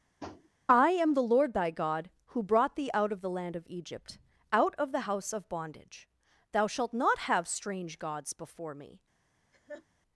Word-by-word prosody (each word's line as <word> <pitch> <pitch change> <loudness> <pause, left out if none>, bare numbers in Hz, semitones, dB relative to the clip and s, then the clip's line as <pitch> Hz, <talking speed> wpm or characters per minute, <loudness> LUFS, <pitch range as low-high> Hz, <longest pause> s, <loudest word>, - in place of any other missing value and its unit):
I 255 +5 +9
am 335 -4 +3
the 270 - +3
Lord 245 +3 +4
thy 180 -7 0
God, 160 +1 -3 0.2
who 240 -3 -4
brought 225 +7 +3
thee 285 -6 -4
out 210 0 +2
of 205 -3 -6
the 190 - -3
land 180 -1 -6
of 170 -1 -9
Egypt, 175 -3 -12 0.3
out 385 - +4
of 290 -1 -2
the 280 -7 -3
house 200 0 -3
of 215 -6 -7
bondage. 160 -3 -10 0.4
Thou 215 -2 +2
shalt 235 +3 -3
not 390 - +3
have - - +1
strange 180 -6 -6
gods 150 -3 -6
before 165 -2 -12
Me. 145 +7 -19
205 Hz, 170 wpm, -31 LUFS, 170-250 Hz, 0.4 s, I